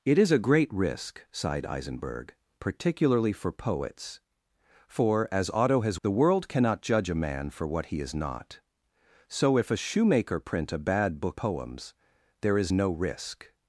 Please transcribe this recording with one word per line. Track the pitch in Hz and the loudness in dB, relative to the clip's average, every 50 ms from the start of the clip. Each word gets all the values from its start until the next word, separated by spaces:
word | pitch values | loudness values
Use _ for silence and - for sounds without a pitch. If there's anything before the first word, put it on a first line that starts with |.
| _ | _
"It | 135 147 | 4 6
is | 175 214 175 | 6 6 6
a | 165 123 | 4 4
great | 101 117 143 160 151 - 104 | 6 4 4 4 4 2 0
risk," | 95 95 80 62 - - - _ - - _ | 0 0 0 0 -4 -10 -14 _ -18 -20 _
sighed | - - - 85 73 73 69 | -10 -4 -4 -2 -2 -2 -4
Eisenberg. | - - 69 65 71 64 62 - 67 60 60 62 - _ _ _ _ _ _ | -4 -6 -6 -6 -6 -8 -8 -8 -8 -8 -8 -12 -14 _ _ _ _ _ _
"Particularly | - 101 - _ - 175 165 - 165 139 123 117 113 110 98 | -6 -6 -6 _ -4 -4 0 2 2 4 4 4 2 0 -2
for | - - 90 | -2 -4 -6
poets, | - - - 120 92 69 69 - - - - - - - _ _ _ _ _ _ _ _ _ _ _ _ _ | -6 -4 -4 -2 -2 -2 -4 -6 -8 -12 -16 -16 -16 -18 _ _ _ _ _ _ _ _ _ _ _ _ _
for, | _ - - 123 110 107 110 110 - | _ -2 2 2 4 4 2 0 0
as | - 95 92 - | 0 -2 0 0
Otto | - 107 120 127 135 127 | 0 2 2 4 4 2
has | 107 110 92 - - | 2 0 -2 0 -2
the | 104 | 0
world | 98 110 143 170 190 190 - | 2 4 4 4 4 2 -2
cannot | - - 135 123 113 107 - - | -2 0 2 2 2 2 -2 0
judge | - 117 110 95 90 | 0 0 0 2 0
a | 85 | -2
man | 82 80 73 69 67 71 71 | -2 -2 -2 -4 -6 -6 -8
for | - - 82 | -6 -6 -6
what | 76 76 82 76 | -4 -4 -4 -4
he | - 85 76 | -4 -6 -6
is | 69 65 78 | -6 -6 -6
not; | 76 78 69 64 58 - _ - - _ _ _ _ _ _ _ _ _ _ _ _ _ | -4 -4 -4 -6 -10 -12 _ -20 -20 _ _ _ _ _ _ _ _ _ _ _ _ _
so | _ - - 147 139 135 | _ -4 0 2 4 4
if | 123 110 - | 4 2 0
a | 117 | -2
shoemaker | - - - - 202 226 214 160 120 - - 92 80 | -4 -4 -2 0 2 4 4 4 2 2 0 -6 -6
print | - - - 87 76 - | -4 -4 -2 -2 -2 -2
a | 85 76 76 | -4 -4 -2
bad | 95 95 101 104 95 80 73 | 0 0 2 0 0 -2 -4
book | 98 90 - | -6 -6 -6
poems, | - - 110 90 69 62 62 62 - - - _ _ _ _ _ _ _ _ _ _ | -4 -6 -4 -4 -4 -8 -10 -12 -14 -16 -18 _ _ _ _ _ _ _ _ _ _
there | - 104 101 101 | 0 0 2 2
is | 98 85 | 2 2
no | 95 95 98 95 | 2 2 2 0
risk. | 87 80 90 85 - - - - - _ - _ _ _ _ | 0 -2 -4 -4 -4 -8 -12 -14 -14 _ -20 _ _ _ _